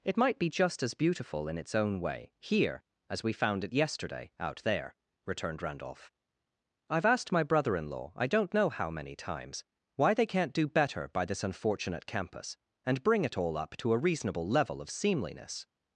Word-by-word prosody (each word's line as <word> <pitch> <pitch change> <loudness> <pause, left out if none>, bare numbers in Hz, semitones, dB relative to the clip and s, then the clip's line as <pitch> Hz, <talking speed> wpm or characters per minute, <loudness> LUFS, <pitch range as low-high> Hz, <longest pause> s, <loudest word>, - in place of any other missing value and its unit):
"It 190 - -1
might 245 0 +4
be 170 - +2
just 180 0 +2
as 125 -3 0
beautiful 125 - 0
in 80 +1 -4
its 85 - -7
own 105 -3 +2
way, 85 - -5
here, - - +1 0.3
as - - -4
we 110 0 +1
found 105 -3 +1
it - - -6
yesterday, 140 - -1
out - - -5
there," - - -1 0.3
returned 80 -2 -4
Randolph. 70 -6 -8 0.8
"I've 160 +4 +2
asked 245 0 +5
my 170 -3 +5
brother 150 -6 +3
in 80 -4 -4
law, 65 -3 -8
I 120 - +1
don't 210 +7 +2
know 210 -3 +5
how 80 - -3
many 75 -3 -8
times, 65 -1 -7 0.3
why 210 - +6
they 235 - +5
can't 185 -4 0
do 155 -2 +3
better 150 -1 +2
by 90 -1 0
this 100 +3 -4
unfortunate 100 +1 -2
campus - - -6 0.3
and 130 0 0
bring 220 -3 +5
it 125 - -3
all 85 -4 0
up 75 +1 -6
to 115 -3 +2
a - - +5
reasonable 115 - 0
level 70 - +2
of 75 - -12
seemliness. 200 -7 -2
120 Hz, 195 wpm, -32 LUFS, -, 0.8 s, why